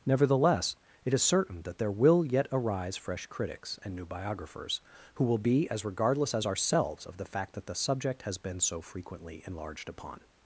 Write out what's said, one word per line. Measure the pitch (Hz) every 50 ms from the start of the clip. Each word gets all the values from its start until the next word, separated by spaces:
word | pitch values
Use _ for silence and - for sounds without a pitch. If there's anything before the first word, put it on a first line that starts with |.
| _
Nevertheless, | 135 131 131 143 127 139 131 139 175 160 92 - - - _ _ _ - _ _
it | 123 131
is | 127 -
certain | - 175 185 185 - 98 85 85
that | 90 87
there | - 113 104
will | 101 101 123 156 170 175 165
yet | 131 123 131 147 -
arise | 135 131 120 110 101 92 90 92 98
fresh | - - - 90 87 -
critics | - - - 113 80 - - - - - - -
and | 101 92
new | 90 87
biographers, | 85 87 90 95 104 107 87 82 - - - - - - - _ - - - - - _
who | - 135
will | 117 120
be | 107 104 120 123 139 170 -
as | 110 107 98
regardless | 107 92 - 110 120 139 143 147 - -
as | 110 110
ourselves | 104 95 - - - - 170 120 - - - -
of | - 90
the | 87 98
fact | - - 98 95 - -
that | 98 -
the | - 90
subject | - - - 135 131 131 135 127 - -
has | 107 92
been | 90 - 95 90 90
so | - - 90 85
frequently | 80 - - 90 90 - 90 82 85 82 82 80 -
enlarged | 95 92 80 78 78 78 - - -
upon. | 71 - - - - - - _ _ _ _